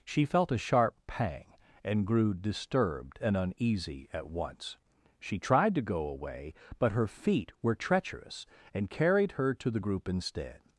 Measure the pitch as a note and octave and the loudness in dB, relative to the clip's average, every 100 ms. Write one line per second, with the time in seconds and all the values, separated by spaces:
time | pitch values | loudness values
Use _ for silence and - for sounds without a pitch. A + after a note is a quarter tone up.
0 | - - C#3+ F3+ F3+ A#2 - B2+ A#2 _ | -2 0 4 2 2 0 4 4 4 _
1 | - - G#2+ C2+ - - _ - - G#2+ | -12 -4 -2 -4 -14 -20 _ -10 0 0
2 | G2 A2+ A2 F#2 G#2 G2 - C3+ G2+ C#2 | 4 4 4 2 -4 -6 -2 0 0 -2
3 | C2 - G#2+ G2 F#2 - A#2 G#2 E2+ C#2 | -10 -4 0 2 0 0 0 0 -4 -10
4 | C2 E2 D2 E2 D2 C2 - - _ _ | -8 -10 -6 -6 -6 -8 -14 -14 _ _
5 | _ _ - G2 - C3+ G#3+ E3+ G#2 F2 | _ _ -6 -6 4 4 4 0 -2 -2
6 | D2 C#2 C#2 B1+ D2 - - - A#2+ G#2+ | -2 -6 -8 -8 -12 -14 -18 0 0 2
7 | A2 - - F3 - - A2+ A2 - F#3 | -2 -2 0 0 -2 -4 -2 -2 0 0
8 | - - - - - - - G2 G2+ - | 0 -14 -14 -16 -16 -20 -8 -4 -4 0
9 | D#3+ G3 G3+ - C3+ B2+ C3 A2 G2+ F#2+ | 2 4 2 0 -2 0 -2 -2 0 -2
10 | - F#2 - - C2+ - _ | 0 -2 -2 -8 -10 -12 _